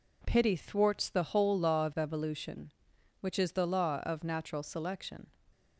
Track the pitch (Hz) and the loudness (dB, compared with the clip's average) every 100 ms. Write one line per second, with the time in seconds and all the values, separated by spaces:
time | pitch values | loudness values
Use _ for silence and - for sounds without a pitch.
0 | _ _ - 233 226 175 - 202 208 208 | _ _ 2 4 4 2 -2 2 4 2
1 | - 185 160 208 202 196 165 156 156 151 | 0 0 2 2 4 4 2 2 0 -2
2 | 151 156 156 151 - 147 151 _ _ _ | -2 -2 -4 -4 -8 -10 -14 _ _ _
3 | _ _ 190 - 180 - 175 185 170 143 | _ _ -4 0 0 0 0 2 0 -2
4 | - 156 165 160 156 151 151 165 165 190 | -4 -4 -2 -4 -4 -6 -4 -6 -6 -6
5 | - - - _ _ _ _ | -10 -12 -16 _ _ _ _